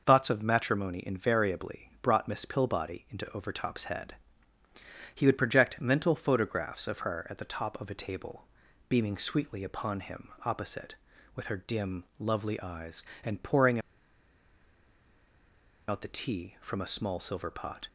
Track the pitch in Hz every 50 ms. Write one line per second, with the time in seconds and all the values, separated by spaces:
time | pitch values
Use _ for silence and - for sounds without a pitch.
0 | _ - 135 131 - - 120 107 107 110 113 117 - - 113 101 98 92 90 92
1 | - - 95 90 - 123 117 113 107 98 90 82 - - - - - - - -
2 | - 127 110 107 - - 101 - - - - 139 131 - 104 85 78 82 87 92
3 | _ _ - 98 - - - 104 92 104 - - - 87 - - - - 80 -
4 | - - - - - _ _ _ _ _ _ _ _ _ _ - - - - -
5 | - - - - 143 135 131 - 131 113 123 135 120 - - - 131 120 131 156
6 | - 175 151 - - - 131 117 107 - - 87 80 - - - - - 107 -
7 | - 101 87 82 - - 98 - 92 - - - 117 107 - - 110 98 - -
8 | - - 95 90 - 87 - - - _ _ _ _ _ _ _ _ _ 127 120
9 | 110 104 101 95 - - - 151 143 - - 98 95 92 - - - 107 101 98
10 | - - - - - - - - - 117 113 - 127 - - - - - - _
11 | _ _ - - - - - - - - 110 95 - - 117 107 101 95 92 87
12 | - _ _ - 104 110 110 104 107 107 107 - - 90 87 82 82 82 - -
13 | - - - - - 120 104 - - - - 139 131 127 120 113 - _ _ _
14 | _ _ _ _ _ _ _ _ _ _ _ _ _ _ _ _ _ _ _ _
15 | _ _ _ _ _ _ _ _ _ _ _ _ _ _ _ _ _ - 104 -
16 | - - - - - 139 110 87 87 98 - - - - - 98 92 - - -
17 | 110 101 92 87 - - 101 87 - 82 - - - 76 - - - -